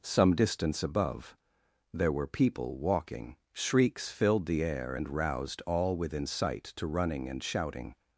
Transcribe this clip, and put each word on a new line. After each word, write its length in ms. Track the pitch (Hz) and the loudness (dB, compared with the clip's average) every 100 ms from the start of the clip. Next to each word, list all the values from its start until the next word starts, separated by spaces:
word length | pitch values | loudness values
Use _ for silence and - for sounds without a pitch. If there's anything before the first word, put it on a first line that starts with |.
Some 320 | - - 95 | 0 6 6
distance 460 | 85 110 - 82 76 | 6 2 2 -2 -2
above 560 | 78 82 80 60 - - _ _ _ _ _ | -2 0 -2 -4 -12 -20 _ _ _ _ _
there 180 | 82 85 | 0 2
were 140 | 71 | 2
people 540 | 71 - 127 - 62 67 | -4 2 2 2 -6 -2
walking. 560 | 80 92 - 58 58 65 _ | 0 0 0 -10 -10 -14 _
Shrieks 560 | - - 131 127 - - | -8 2 6 4 2 -12
filled 380 | - 104 107 82 | 2 4 4 2
the 160 | 80 | 0
air 320 | 82 69 64 | 0 -2 -4
and 160 | 65 73 | -4 -4
roused 520 | 71 80 64 69 - - | -2 -2 -2 -6 -8 -2
all 300 | 85 92 87 | 0 0 0
within 300 | 82 76 71 | -2 -4 -4
sight 360 | - 82 60 - - | -2 -2 -2 -10 -8
to 100 | 80 | -4
running 400 | 82 87 71 65 | 0 0 -2 -4
and 160 | 65 | -6
shouting. 520 | - 98 78 64 60 - _ | -4 -4 -4 -6 -10 -14 _